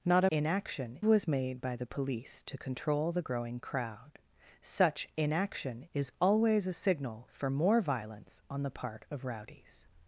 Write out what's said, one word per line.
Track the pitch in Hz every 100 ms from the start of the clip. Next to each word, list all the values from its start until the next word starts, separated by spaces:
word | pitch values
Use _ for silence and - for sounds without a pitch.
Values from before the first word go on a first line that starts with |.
Not | 175 180
a | 190
inaction | 156 151 190 - - 120 131
was | 214 220 170
made | 139 131 127
by | 127
the | 120 123
police | - 135 117 131 -
to | - -
control | - 127 - 147 160
the | 170
growing | 156 123 120 120
crowd. | - 131 117 107 127 - _ _ - -
Such | - - 175 - - -
inaction | 151 156 202 - 135 117 160
is | 143 139 _
always | 185 214 220 214
a | 185
signal | 175 202 156 135 110 -
for | - 135
more | 135 175 233
violence | 160 123 107 104 - - _
on | 139
the | 139
part | - 120 110 -
of | 139
rowdies. | 127 110 - - - - - -